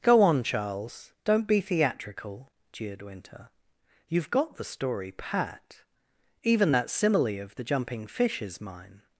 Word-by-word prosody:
"Go 240 -2 +9
on, 160 -10 +6
Charles; 105 +1 -4
don't 215 0 +3
be 210 -1 +4
theatrical," 135 - -2 0.2
jeered 100 -3 -9
Winter. 95 -2 -15 0.6
"You've 165 -1 -1
got 285 +5 +1
the - - -7
story 100 -8 -5
pat. 95 - -6 0.6
Even 215 -9 +5
that 125 -3 +3
simile 195 - +2
of 100 0 -14
the 125 - -7
jumping 120 -4 -3
fish 245 - 0
is 95 -5 -8
mine." 95 0 -14
125 Hz, 145 wpm, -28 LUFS, -, 0.6 s, Go